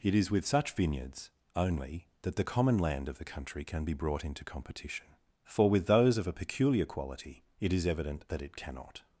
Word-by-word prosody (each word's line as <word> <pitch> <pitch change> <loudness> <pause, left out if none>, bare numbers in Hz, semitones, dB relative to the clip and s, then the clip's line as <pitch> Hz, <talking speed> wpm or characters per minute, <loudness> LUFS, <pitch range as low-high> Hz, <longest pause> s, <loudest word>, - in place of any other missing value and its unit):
It 100 -1 +3
is 100 -2 +4
with 100 -2 +2
such 145 +1 +2
vineyards 70 - -3 0.3
only, 85 -1 -2 0.2
that - - -4
the - - +1
common 125 -3 +3
land 75 -5 -1
of 70 - -8
the - - -11
country 75 - -8
can 80 0 -5
be 85 - -1
brought 75 0 -3
into 70 -3 -8
competition; - - -9 0.4
for 105 -2 +4
with 100 -4 +4
those 115 +4 +7
of 110 - -1
a 90 - -3
peculiar 130 +8 +2
quality 65 -1 -10 0.2
it 95 - 0
is 90 -2 +2
evident 75 -4 -3
that - - -5
it 70 - -12
cannot. 65 0 -12
85 Hz, 200 wpm, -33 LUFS, 75-105 Hz, 0.4 s, those